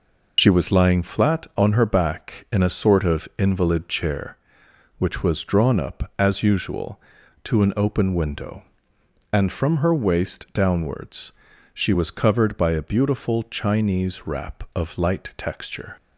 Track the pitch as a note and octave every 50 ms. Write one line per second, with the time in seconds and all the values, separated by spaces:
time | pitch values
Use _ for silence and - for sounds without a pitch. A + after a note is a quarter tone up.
0 | _ _ _ _ _ _ _ - - G#2 F2+ F2 E2+ - G#2 F#2 F2+ F2+ F2+ F2+
1 | E2+ - - - A2 D3 E3 D#3 - - _ - G#2 G#2 G#2 A#2 A#2+ G#2+ - F#2
2 | E2+ D#2 D2+ - _ - - - - _ - G2 F#2 F2+ - - - A2 G2+ F#2+
3 | F#2 F2 E2 D#2 - - _ - G2 G2 F#2+ F2+ F2+ E2+ E2+ E2 D#2+ - - -
4 | - D#2+ C#2+ - - - - _ _ _ _ _ _ _ _ _ _ _ _ _
5 | F#2 F2 - - - F2+ D#2+ - - - - G2+ A2+ C3 B2+ F#2 C#2 C#2 - _
6 | - - _ - G2+ G2 G2 - - G#2 G#2 F#2 - - C#2+ G1+ G1+ - G2+ _
7 | _ _ _ _ _ _ _ _ _ - B2 G#2+ G2+ G2 - G2+ G#2 G#2 - -
8 | G2 F#2+ F#2 F2 D#2+ D2+ D2 - - - - - - _ _ _ _ _ _ _
9 | _ _ _ _ _ _ - G#2 G2 F#2 - - C3 D3 E3 D3 C#3+ E3+ E3+ D3+
10 | A2 G2 F2 F2 F#2 - - - - _ _ G#2+ G2 F#2 F2+ E2+ E2 C#2+ - -
11 | - - - - - - _ _ _ _ - _ _ _ _ - - - G2 F2+
12 | E2 - - - - A2 G#2 A#2 A2 G#2 - - F2 E2 E2 D#2+ D2 _ G2+ A2+
13 | C3+ C#3 C3+ - - - A#2 A#2 A2+ _ - - - G#2 G#2 A2 A2 G#2 F#2 F#2
14 | F#2 F#2 - - - D#2+ D2 C2+ D#2 - - _ - - _ F2+ E2+ - - -
15 | F2 F2 F#2+ - _ - - - - - - _ - - - - - - - -
16 | _ _ _